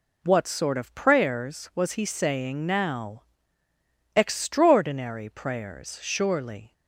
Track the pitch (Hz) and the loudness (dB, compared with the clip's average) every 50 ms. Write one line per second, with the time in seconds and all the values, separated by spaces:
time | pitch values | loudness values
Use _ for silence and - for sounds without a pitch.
0 | _ _ _ _ _ 170 190 175 - - - - 170 143 135 127 120 - _ - | _ _ _ _ _ 4 4 4 4 0 -4 -2 -2 -2 -2 -2 -6 -8 _ 0
1 | - 269 285 277 196 139 123 120 120 135 160 - - - _ 175 180 175 - 220 | 4 4 6 6 4 2 -2 -4 -6 -8 -10 -14 -18 -10 _ -2 -2 -2 -2 -4
2 | 214 - - - 185 151 139 131 127 131 135 147 156 170 190 202 196 170 135 120 | -4 -4 -4 -2 -2 0 0 -2 -4 -4 -4 -4 -2 -2 0 0 0 -2 -2 -4
3 | 113 104 107 120 _ _ _ _ _ _ _ _ _ _ _ _ _ _ _ _ | -6 -10 -12 -16 _ _ _ _ _ _ _ _ _ _ _ _ _ _ _ _
4 | _ _ _ 214 214 - - - - - - 285 330 349 294 220 151 151 139 135 | _ _ _ 2 2 2 -2 -8 -8 -4 2 6 8 8 8 6 4 0 -4 -6
5 | 127 120 113 113 107 107 _ - - 139 127 117 107 98 85 67 - - - - | -6 -6 -8 -8 -10 -12 _ -8 -6 -6 -4 -4 -6 -10 -12 -14 -14 -16 -16 -12
6 | - - - - 196 196 185 151 127 120 107 101 110 - _ _ _ | -8 -8 -2 -2 0 0 0 -2 -2 -8 -12 -14 -16 -20 _ _ _